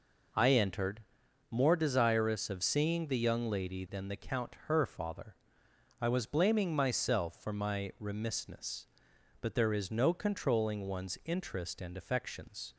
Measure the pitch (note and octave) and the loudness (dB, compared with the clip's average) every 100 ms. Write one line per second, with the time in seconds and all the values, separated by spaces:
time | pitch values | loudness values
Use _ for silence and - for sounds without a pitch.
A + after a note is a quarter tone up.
0 | _ _ _ - B2 C3 G2+ - F#2+ G#2+ | _ _ _ 2 6 6 4 0 -2 -4
1 | - _ _ _ _ A2+ C#3+ E3+ D#3 B2+ | -16 _ _ _ _ 2 4 4 2 4
2 | A#2 A2+ A2 A2 - F#2 - D3 D#3 E3+ | 4 4 2 0 -4 -4 0 2 2 0
3 | D#3 B2+ A#2 A#2 A#2 G2+ F#2 F#2+ F#2 G2 | 0 0 2 2 0 0 -2 -4 -6 -6
4 | G2 G2+ - C3 A#2+ - - D#3+ B2+ - | -6 -8 -4 -6 -6 -12 0 0 0 -2
5 | E2 E2 A2 - _ _ _ _ _ _ | -6 -6 -12 -18 _ _ _ _ _ _
6 | A#2+ B2 A2+ D3+ G3 A3+ F#3 D3+ C3+ - | 0 0 0 2 2 2 0 2 2 0
7 | - A2 F2 - - G#2 G#2 G2+ G2 - | 2 2 0 -4 -6 -2 0 0 -4 -6
8 | G#2 G#2 A2+ - - - - - - _ | -6 -2 -2 -4 -8 -10 -8 -10 -12 _
9 | _ _ _ - A2+ A#2+ A2 G#2 F#2+ A2 | _ _ _ -6 -4 2 2 2 0 2
10 | C#3 F3 G#3 G3+ - A2+ A2 G#2 G2 F#2+ | 2 2 -2 0 2 2 2 -2 -4 -4
11 | F#2+ - - F3+ - F#2+ F2 - F2+ F2 | -6 -8 -4 -4 -4 -6 -6 -8 -8 -8
12 | - B2+ - - - - - | -2 -4 -2 -12 -12 -12 -12